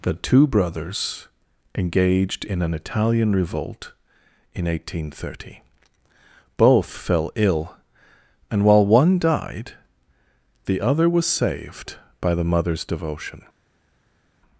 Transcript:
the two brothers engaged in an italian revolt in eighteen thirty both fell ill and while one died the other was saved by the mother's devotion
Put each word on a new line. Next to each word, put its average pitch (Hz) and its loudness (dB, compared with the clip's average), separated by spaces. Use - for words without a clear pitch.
the 82 -2
two 139 4
brothers 87 -4
engaged 92 2
in 90 -4
an 82 -2
italian 110 0
revolt 90 -4
in 87 -4
eighteen 80 -4
thirty - -12
both 113 4
fell - -4
ill 90 -2
and 101 0
while 104 6
one 147 4
died 151 -4
the 92 0
other 147 2
was 170 0
saved 76 -6
by 87 0
the 85 0
mother's 85 0
devotion 78 -8